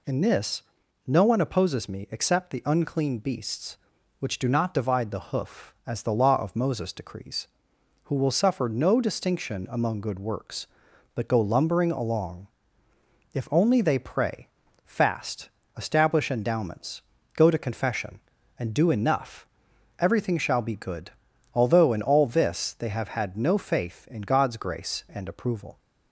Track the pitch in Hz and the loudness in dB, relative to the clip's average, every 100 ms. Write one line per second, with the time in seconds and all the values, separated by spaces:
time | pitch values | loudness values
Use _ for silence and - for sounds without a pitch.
0 | - 135 208 117 107 - _ _ _ _ | -2 0 2 0 -2 -8 _ _ _ _
1 | - 151 214 226 156 185 185 131 - 95 | 0 4 4 4 2 2 2 0 -4 -10
2 | 98 110 - 180 180 127 - 160 160 - | -10 -4 0 0 0 -6 0 0 0 -2
3 | 151 120 135 107 - - - - _ _ | -2 -2 -4 -6 -8 -10 -12 -16 _ _
4 | _ _ 131 - 127 139 180 143 123 127 | _ _ -6 -2 0 2 0 -2 0 0
5 | 113 101 - 127 - - - _ - 123 | 0 -6 -4 -4 -4 -14 -20 _ -8 -6
6 | - 110 131 127 107 110 131 110 82 - | -2 2 4 4 0 -2 -2 -2 -6 -10
7 | - - - - - _ _ _ _ _ | -14 -14 -10 -10 -10 _ _ _ _ _
8 | _ 143 135 - 196 - 123 113 165 247 | _ 0 2 4 2 2 -2 2 2 2
9 | 233 - 185 180 - 98 95 117 117 110 | 2 -2 -2 -4 -4 -6 -4 -2 -2 -2
10 | 107 95 104 104 - - - _ _ _ | -4 -6 -4 -6 -8 -12 -12 _ _ _
11 | _ - 117 123 104 117 160 170 170 135 | _ -8 2 2 4 2 4 2 0 0
12 | 113 113 87 90 101 _ _ _ _ _ | -2 -2 -4 -10 -18 _ _ _ _ _
13 | _ _ _ 143 - 156 226 254 170 131 | _ _ _ -8 0 2 4 4 4 0
14 | - - 107 - - _ _ _ _ - | -2 -2 -2 -4 -18 _ _ _ _ 2
15 | 139 - - - - _ _ - - 156 | 2 2 -10 -12 -14 _ _ -12 -2 2
16 | 156 156 - 123 104 113 92 - - - | 4 2 0 -4 -2 -4 -6 -10 -14 -14
17 | _ _ _ - 160 165 131 - 131 - | _ _ _ 4 4 4 -4 -2 -2 -2
18 | - - _ _ _ - 113 110 170 117 | -10 -16 _ _ _ -6 -2 2 2 4
19 | 123 - - - - _ _ _ _ _ | 2 0 -4 -20 -20 _ _ _ _ _
20 | 185 220 - 170 - 123 113 104 - 85 | 0 2 0 -2 0 0 -2 -6 -6 -8
21 | 85 _ _ _ _ 123 123 175 156 107 | -10 _ _ _ _ 2 6 6 6 2
22 | 131 147 139 160 113 - - - 113 104 | 2 4 4 2 0 -2 -8 -6 -4 -4
23 | 107 - 101 98 127 202 - 143 87 - | -4 -4 -4 -2 0 0 0 -4 -4 -2
24 | - 113 101 135 135 113 92 80 - - | -2 -2 0 2 2 0 -6 -6 -6 -8
25 | - 104 90 - 123 113 - - _ _ | -8 -8 -8 -4 -4 -4 -8 -20 _ _
26 | _ | _